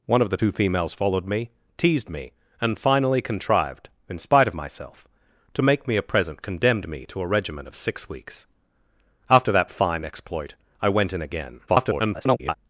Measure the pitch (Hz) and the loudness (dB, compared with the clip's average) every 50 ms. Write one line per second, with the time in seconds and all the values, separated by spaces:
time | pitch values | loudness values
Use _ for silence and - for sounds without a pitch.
0 | _ - 110 123 120 98 95 - 113 104 90 - 104 95 92 90 85 80 - - | _ 2 2 4 4 2 2 2 2 0 2 2 2 2 2 0 -2 -2 -4 -2
1 | 101 101 92 95 90 95 101 110 117 - _ _ _ _ _ - - 175 160 139 | 0 0 0 0 -2 -2 -4 -4 -4 -8 _ _ _ _ _ 0 2 2 2 0
2 | - - 82 73 65 62 _ _ _ _ _ _ 117 113 107 - - 135 135 139 | -2 -6 -10 -10 -10 -12 _ _ _ _ _ _ -2 -2 -2 0 2 2 2 4
3 | 135 131 131 131 120 - 110 92 - - 110 92 78 69 65 - - - _ _ | 2 2 0 0 0 -2 -6 -6 0 2 2 2 2 -2 -6 -14 -20 -20 _ _
4 | _ _ 92 82 - _ 139 139 131 110 90 80 73 71 - - 69 64 - - | _ _ -12 -12 0 _ 4 6 6 4 0 -6 -10 -10 -12 -12 -14 -16 -16 -20
5 | _ _ _ _ _ _ _ _ _ _ _ - 135 139 143 143 - 127 113 101 | _ _ _ _ _ _ _ _ _ _ _ 2 2 2 2 2 0 -2 -2 -2
6 | - - - 107 90 80 73 - - - 92 82 - 123 117 104 - 80 76 67 | -2 0 0 0 0 0 -6 -12 -10 -10 -4 0 2 2 2 0 -4 -8 -10 -10
7 | 64 - - 95 90 87 101 107 95 - 78 71 69 67 - - - - - - | -12 -12 -8 -8 -4 -2 -2 -2 -2 -4 -10 -12 -14 -14 -14 -6 -6 -6 -6 -8
8 | - - 73 64 - - - - - _ _ _ _ _ _ _ _ _ _ _ | -14 -14 -14 -14 -14 -18 -20 -20 -20 _ _ _ _ _ _ _ _ _ _ _
9 | _ _ _ _ _ _ 131 127 - 113 98 95 87 - - - 98 87 82 82 | _ _ _ _ _ _ 6 6 6 6 4 4 2 2 0 -2 0 0 0 -4
10 | 76 78 - - _ - 87 80 73 69 - _ _ _ _ _ - 104 98 104 | -6 -10 -12 -14 _ -8 -8 -8 -8 -8 -16 _ _ _ _ _ 0 2 2 2
11 | 101 87 92 87 78 71 85 80 73 64 60 - _ - 90 82 - - 95 71 | 0 0 -2 -6 -6 -6 -6 -8 -8 -10 -14 -20 _ 0 0 2 2 0 -2 0
12 | 110 107 101 - - 131 127 - - - 85 _ _ | -2 -2 -2 -2 0 0 0 0 -2 -6 -6 _ _